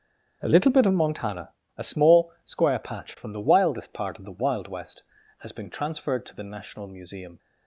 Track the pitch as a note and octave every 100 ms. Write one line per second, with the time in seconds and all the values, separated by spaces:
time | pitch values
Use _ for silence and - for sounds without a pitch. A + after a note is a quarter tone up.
0 | _ _ _ _ - D#3+ C4 C4+ G#3 F#3+
1 | D#3 D#3 A2 F#2 - _ _ - - D3+
2 | D3+ E3+ E3+ _ - - D#3+ B2 - G#2
3 | - - G#2+ G#2 A2 F3+ F3+ A2+ - -
4 | G2 F2+ G2 F2+ C3+ A#2 F#2+ F#2 F2 -
5 | _ _ _ _ A2 - G2 - D3 D#3+
6 | - B2+ - - G2+ G#2 - - G2+ F#2+
7 | F2+ G2 F2+ E2+ _ _